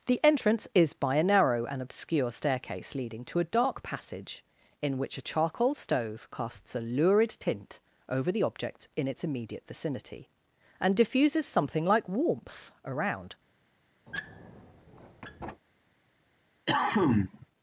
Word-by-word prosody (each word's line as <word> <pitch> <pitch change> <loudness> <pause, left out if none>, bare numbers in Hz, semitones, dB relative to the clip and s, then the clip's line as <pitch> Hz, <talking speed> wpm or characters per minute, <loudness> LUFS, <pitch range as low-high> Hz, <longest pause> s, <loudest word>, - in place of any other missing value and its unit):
The 250 -1 +3
entrance 230 -8 +5
is 170 -7 +6
by 135 +1 0
a 155 - +5
narrow 150 -12 +4
and 140 +1 -6
obscure 130 +1 0
staircase 130 +3 -2
leading 120 -3 -6
to 175 - -2
a 175 - +1
dark 240 +10 +1
passage, - - -8 0.4
in 140 -3 -1
which 135 +1 -4
a - - -9
charcoal 165 - +1
stove 115 - -3
casts 115 -4 -5
a 125 - -3
lurid 180 - +3
tint 100 -2 -5 0.3
over 130 +7 0
the 215 - 0
objects - - -4
in 140 -3 -2
its 135 +6 -6
immediate 125 -9 -6
vicinity, - - -6 0.5
and 190 +2 +3
diffuses 285 +7 +4
something 155 - +1
like 210 +3 +4
warmth 235 - -3
around. - - -4
155 Hz, 125 wpm, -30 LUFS, 130-215 Hz, 0.5 s, is